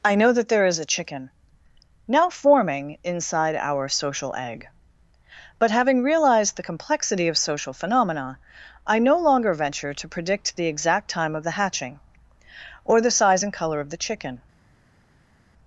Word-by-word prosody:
I 205 -1 +4
know 230 +4 +5
that 240 -2 -1
there 210 -4 +4
is 180 -3 +1
a 155 - -5
chicken 145 -7 -4 0.8
now 310 +9 +4
forming 220 - +2
inside 165 -2 -2
our 140 -1 -3
social 140 0 -3
egg; 120 -3 -10 0.9
but 230 -1 +3
having 250 +2 +3
realized 265 -8 +3
the 180 0 -12
complexity 200 - -2
of 165 -2 0
social 145 -3 -1
phenomena, 155 - -2 0.5
I 215 +1 +3
no 270 +7 +4
longer 260 - +3
venture 145 -2 -5
to 155 +2 -11
predict 190 +4 -3
the 175 -2 -3
exact 165 +5 -1
time 160 -2 -3
of 155 - -7
the 170 +3 -5
hatching, 145 -9 -3 0.9
or 225 0 +4
the 245 +1 +2
size 200 -4 +5
and 205 0 -4
color 160 -5 -4
of 145 0 -9
the 170 - -11
chicken. 145 - -7
175 Hz, 155 wpm, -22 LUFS, 150-225 Hz, 0.9 s, know